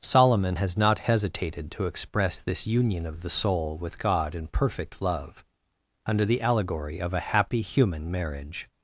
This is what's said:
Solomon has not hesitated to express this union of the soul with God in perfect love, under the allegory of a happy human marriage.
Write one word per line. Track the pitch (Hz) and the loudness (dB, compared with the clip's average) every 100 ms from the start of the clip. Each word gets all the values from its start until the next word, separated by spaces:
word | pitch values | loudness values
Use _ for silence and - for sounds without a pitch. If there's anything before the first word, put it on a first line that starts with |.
Solomon | - 131 131 110 92 | 4 6 6 4 2
has | 87 95 90 | 0 -2 4
not | 107 107 | 4 4
hesitated | - 113 101 - 85 78 76 | 2 2 0 -2 -6 -6 -10
to | - 92 | -4 -4
express | - - 107 95 - | -4 -4 0 0 -2
this | - 90 113 | -4 -4 0
union | 117 123 87 82 | 2 2 0 -4
of | 80 | -6
the | 82 | -2
soul | - 104 90 80 78 | 0 2 0 -2 -4
with | 87 - | -8 -2
God | 110 87 78 | 0 2 0
in | 85 80 | -4 -4
perfect | - 135 - 80 - | 0 0 -2 -10 -4
love, | 95 82 73 - _ _ _ _ _ _ - | -2 -2 -6 -16 _ _ _ _ _ _ -2
under | 104 | 0
the | 104 117 | 2 2
allegory | 117 117 90 82 73 85 | 2 0 0 -4 -6 -4
of | 90 | -2
a | 90 | -2
happy | - 107 - 120 | 0 0 2 -2
human | 104 - 110 78 80 | 0 2 2 2 -4
marriage. | 90 82 71 73 - - _ | -2 -2 -6 -10 -12 -16 _